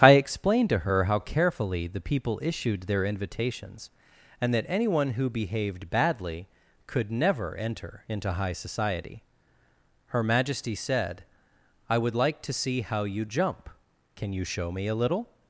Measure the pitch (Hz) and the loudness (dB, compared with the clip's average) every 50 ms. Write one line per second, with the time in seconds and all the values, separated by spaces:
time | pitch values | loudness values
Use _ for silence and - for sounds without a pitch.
0 | 131 135 139 139 139 - - - - 196 214 247 247 185 120 92 - - 98 95 | 12 12 10 10 6 0 -10 -2 0 2 2 4 4 2 2 0 2 2 4 4
1 | 92 98 104 107 - - - 151 170 180 - - 110 95 92 87 85 85 95 98 | 4 4 2 0 0 -2 0 2 2 2 2 0 -4 -2 -2 -2 -4 -4 -6 -6
2 | - - 147 135 - 120 107 - 135 156 165 - - 120 104 92 92 90 101 98 | -2 -2 -2 0 0 -2 -4 -2 -2 -4 -4 -2 -2 -2 -2 -2 -2 -2 0 0
3 | 95 101 104 95 101 92 - - 117 127 113 - - 98 95 110 - - _ _ | 0 0 -2 -4 -6 -8 -4 -4 -4 -4 -4 -6 -14 -16 -16 -16 -18 -20 _ _
4 | _ _ - - - - - _ 123 120 120 113 - - 170 208 240 220 180 151 | _ _ -20 -20 -20 -20 -6 _ 0 2 2 0 0 0 -2 0 2 2 2 2
5 | 143 135 110 117 135 127 113 117 107 87 104 110 104 101 92 90 87 82 - 113 | 2 0 0 0 -2 -2 0 -2 -4 -2 -2 -2 -2 -2 -4 -6 -8 -2 2 2
6 | 139 170 151 113 92 87 80 82 90 _ _ _ _ _ _ _ _ - - 135 | 2 2 0 -2 -4 -6 -6 -6 -10 _ _ _ _ _ _ _ _ -4 -2 -2
7 | 110 104 113 117 147 190 185 123 98 80 - - 107 117 113 - - 85 - - | -2 0 0 0 2 0 0 0 -4 -6 -4 -4 -4 -4 -4 -6 -10 -12 -14 -16
8 | - - 110 104 - 101 87 90 98 92 85 - - - - - 107 107 92 82 | -8 -6 -6 -2 -2 -2 -2 0 -2 -2 -4 -6 -8 -8 -4 -2 -2 0 -2 -4
9 | 78 - - 117 _ _ _ _ _ _ _ _ _ _ _ _ _ _ _ _ | -6 -10 -14 -16 _ _ _ _ _ _ _ _ _ _ _ _ _ _ _ _
10 | _ _ - 120 113 110 113 123 131 143 131 - - 120 104 - - - 131 123 | _ _ -2 0 2 2 2 2 2 0 -4 -6 -6 -6 -6 -6 -4 -2 -2 0
11 | 98 90 92 - - _ _ _ _ _ _ _ _ _ _ _ _ - 113 120 | -2 -4 -6 -12 -16 _ _ _ _ _ _ _ _ _ _ _ _ -2 0 0
12 | 117 120 110 117 127 151 - - - - 135 - - 135 127 127 104 - 113 107 | 0 0 0 2 0 0 0 -4 -8 -8 -6 -4 -4 -2 -2 -2 -2 -2 -2 -2
13 | 104 104 95 104 110 107 107 143 185 175 107 - - - - _ _ _ _ _ | -2 -2 -2 -4 -6 -2 0 0 0 0 -2 -6 -14 -20 -20 _ _ _ _ _
14 | _ _ _ - - 101 98 92 92 - - - 87 85 90 95 98 104 110 113 | _ _ _ -6 -6 -4 -2 -2 -4 -4 -4 -4 -4 -4 -4 -4 -2 -2 0 0
15 | 117 127 165 208 240 - _ _ _ | 2 2 0 -2 -4 -8 _ _ _